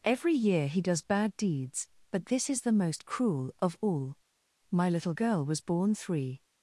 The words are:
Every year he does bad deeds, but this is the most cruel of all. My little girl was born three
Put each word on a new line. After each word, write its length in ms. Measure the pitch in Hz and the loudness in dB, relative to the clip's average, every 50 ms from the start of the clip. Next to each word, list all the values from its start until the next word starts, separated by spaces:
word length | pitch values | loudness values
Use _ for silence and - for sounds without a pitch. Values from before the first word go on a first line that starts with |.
| - | 2
Every 300 | 214 254 254 - 339 330 | 0 0 0 2 0 2
year 320 | 262 226 208 185 160 143 | 4 4 4 4 4 2
he 160 | 143 151 190 | 2 0 0
does 220 | 175 185 175 160 - | 0 0 0 -2 0
bad 340 | - 202 202 214 214 - | 0 2 2 2 0 -2
deeds, 500 | - 214 190 156 135 131 131 - - - _ _ - - _ | -2 -2 -2 0 -2 -4 -6 -6 -8 -10 _ _ -20 -12 _
but 160 | - 190 175 | -6 -6 -2
this 240 | - 254 262 - - | -2 -2 -2 0 -2
is 120 | 277 262 | -4 -2
the 100 | - 240 | 0 2
most 340 | 220 208 180 165 151 - - | 2 2 2 2 -2 -6 -8
cruel 480 | - - - 254 220 165 131 127 135 - _ | -8 -4 0 0 0 0 0 -4 -6 -4 _
of 180 | 190 180 170 _ | -2 -2 -2 _
all. 340 | - 208 175 143 135 131 143 _ _ _ _ _ _ _ _ _ _ _ | -2 0 0 0 -2 -6 -10 _ _ _ _ _ _ _ _ _ _ _
My 180 | - 175 180 180 | 0 2 2 2
little 240 | 170 165 - 180 | 2 0 0 -2
girl 340 | 160 - 226 233 220 165 139 | -2 0 0 0 2 0 0
was 160 | 143 156 156 | 0 -2 -4
born 360 | _ - 170 170 190 208 | _ -2 0 0 2 0
three 520 | 214 - - - 180 147 135 127 131 135 _ _ _ _ | 0 -2 -2 -4 -2 -2 -2 -4 -8 -10 _ _ _ _